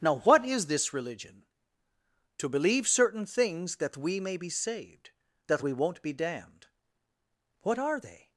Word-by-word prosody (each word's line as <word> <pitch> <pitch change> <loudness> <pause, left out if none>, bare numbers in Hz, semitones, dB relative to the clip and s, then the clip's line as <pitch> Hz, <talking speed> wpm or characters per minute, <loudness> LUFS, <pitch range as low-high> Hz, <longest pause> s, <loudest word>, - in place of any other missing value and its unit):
Now, 155 -3 +3
what 310 - +7
is 260 -6 0
this 150 0 0
religion? 120 -7 -9 1.0
To 145 - -3
believe 190 - +2
certain 225 -4 +4
things 185 -5 -1
that - - -5
we 170 +8 -3
may 190 -1 -5
be 175 -1 -9
saved, 225 +7 -6 0.4
that 150 -2 +1
we 140 0 -2
won't 155 +7 -2
be 150 - -5
damned. 165 +4 -7 0.9
What 230 +2 -1
are 295 +3 -1
they? - - -18
175 Hz, 160 wpm, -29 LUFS, 145-225 Hz, 1.0 s, what